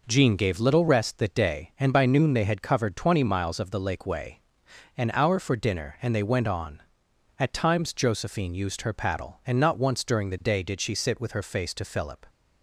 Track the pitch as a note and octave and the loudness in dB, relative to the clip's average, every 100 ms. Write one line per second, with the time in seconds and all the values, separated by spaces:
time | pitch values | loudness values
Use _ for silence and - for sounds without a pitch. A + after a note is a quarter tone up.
0 | - A#2+ C3 F#2+ G2 F2+ A#2+ D#3 E3 B2+ | 0 4 4 4 0 2 2 4 4 2
1 | A2 - A2 - F#2+ D2 D#2+ _ C3+ C3+ | 2 -4 -2 2 0 0 -10 _ 2 4
2 | B2+ C#3 D#3+ B2 G2+ G#2 - C3 G#2+ - | 6 6 4 4 0 -2 0 0 0 -2
3 | E3+ E3+ A#2 F#2+ E2+ E2 F#2 G2+ F#2+ F2+ | 0 2 2 0 -2 -4 -4 -4 -4 -4
4 | G2 D#2+ - - _ _ _ - - - | -4 -6 -6 -16 _ _ _ -20 -16 -4
5 | A#2 B2 D3+ F#3 - B2 A2+ F2 C#2+ - | -2 2 2 0 0 0 0 -2 -6 -6
6 | B2 A2 G2+ B2+ A2 F2+ D#2+ D2 _ _ | -2 0 0 0 0 -4 -6 -14 _ _
7 | _ _ _ _ C3+ - E3 F3 E3 - | _ _ _ _ -4 0 2 2 -2 0
8 | B2+ G#2+ G#2 - F#2 F2 G2 - A#2 - | 0 0 -6 -6 -6 -4 -4 -4 -6 -2
9 | G#2 D#2+ - - - B2 D#3 A2 C3+ A#2+ | -2 -2 -8 -12 -2 2 2 2 -2 -2
10 | - A2+ G2 F#2 A2+ G2+ F2+ G2 - G2+ | 0 0 0 -2 0 0 -2 -4 -4 -2
11 | - A2 A2+ G#2+ - G#2 F2 - G2+ - | -2 -2 -4 -6 -4 -4 -4 -6 -6 -6
12 | D2+ C2+ - _ _ _ | -6 -10 -20 _ _ _